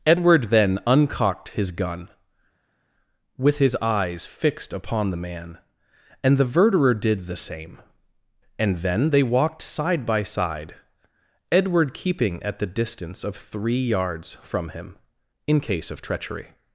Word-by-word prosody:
Edward 170 -3 +6
then 105 -3 +3
uncocked 125 -7 +2
his 100 -4 -2
gun, 90 0 -6 1.3
with 145 +3 +2
his 135 -3 +3
eyes 100 -7 -1
fixed - - -2
upon 105 -3 -3
the 90 - -4
man, 85 -1 -10 0.6
and 135 +1 +4
the 135 - +5
verderer 160 - +4
did 110 -4 -1
the 90 - -7
same: 80 +2 -3 0.8
and 100 -5 0
then 95 - 0
they 140 -2 +5
walked 130 +6 0
side 160 -4 +1
by 110 -2 +1
side, 80 -5 -2 0.8
Edward 175 -6 +3
keeping 120 - -2
at 105 - -6
the 105 - -1
distance 95 -4 -2
of 100 -1 -5
three 115 +5 -4
yards 95 -9 -1
from - - -6
him, - - -13 0.5
in 150 0 +3
case 100 - -2
of - - -10
treachery. - - -7
110 Hz, 140 wpm, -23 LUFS, 90-140 Hz, 1.3 s, Edward